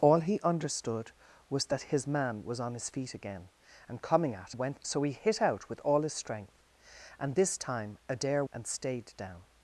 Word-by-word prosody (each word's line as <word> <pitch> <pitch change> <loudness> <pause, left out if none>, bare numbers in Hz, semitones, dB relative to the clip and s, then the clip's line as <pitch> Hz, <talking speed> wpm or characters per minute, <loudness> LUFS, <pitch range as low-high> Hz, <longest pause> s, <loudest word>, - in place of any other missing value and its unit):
All 150 +2 +10
he 195 +5 +1
understood 150 -9 0 0.4
was 140 0 +1
that 135 - 0
his 145 -2 0
man 130 -7 0
was 120 +2 -5
on 120 -1 -3
his 120 -1 -4
feet 130 -3 -6
again 95 -4 -10 0.4
and 120 -1 -10
coming 160 -5 +4
at 100 +1 -12
went, 130 +3 -4
so 145 - 0
he 145 0 +1
hit 220 - +2
out 210 - +3
with 115 - -7
all 145 0 +5
his 155 -1 -1
strength; 105 -4 -6 0.6
and 140 -1 -3
this 190 -1 +5
time 110 -5 -5
Adair 140 +2 +2
and 120 -3 -10
stayed 125 -3 -3
down. 95 -2 -11
130 Hz, 195 wpm, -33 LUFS, 115-145 Hz, 0.6 s, All